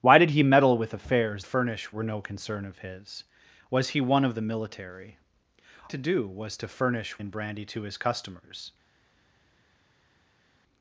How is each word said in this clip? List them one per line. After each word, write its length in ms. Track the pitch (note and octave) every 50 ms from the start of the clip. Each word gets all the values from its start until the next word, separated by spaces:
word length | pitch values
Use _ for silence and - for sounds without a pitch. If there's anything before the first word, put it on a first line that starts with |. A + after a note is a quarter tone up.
Why 160 | - B2+ C#3
did 140 | D#3 F3 D#3+
he 100 | C#3+ D3+
meddle 380 | C#3+ C3+ C3+ C#3+ C#3 C3 B2 A2+
with 160 | A2+ A2 -
affairs 500 | G2+ - - C3 A#2+ A2+ G#2+ G#2 G2+
furnish 520 | - - - B2+ B2 A#2+ A2+ G#2 - - -
were 100 | G#2+ A2
no 160 | A2 G#2+ G#2
concern 460 | G2+ - G2+ F#2+ - - G#2+ G2+ G2
of 140 | G2 F#2 -
his? 440 | - F#2 F#2 F#2+ G2+ - - - - _ _ _ _ _ _ _ _ _
Was 200 | B2+ C3 B2+ -
he 120 | - C#3+
one 240 | C3 B2 C#3 C#3 C#3
of 100 | B2+ A2+
the 60 | A2
military? 720 | A2 A2 A2+ A2 A2 G#2 - - G2 F#2 F2+ F#2 F#2+ G#2 G#2+ _ _ _ _ _ _ _ _ _ _ - - - - -
To 80 | - C#3
do 280 | B2+ D#3+ F#3 E3 A2
was 300 | F#2+ F#2 G2 G#2+ G#2+ -
to 120 | - - G2+
furnish 520 | - - C3 B2 B2 A2+ G2+ - -
and 140 | - G#2 G2+
brandy 340 | F#2 G#2+ G#2+ G#2+ G#2 G#2+ G#2
to 180 | G2+ - A2+
his 140 | G#2 G2+ G2
customers. 720 | - - A#2+ A#2+ - - G2+ F#2 E2+ _ E2+ - - - - _ _ _ _ _ _ _ _ _ _ _ _ _ _ _ _ _ _ _ _ _ _ _ _ _ _ _ _ _ _ _ _ _ _ _ _ _ _ _ _ _ _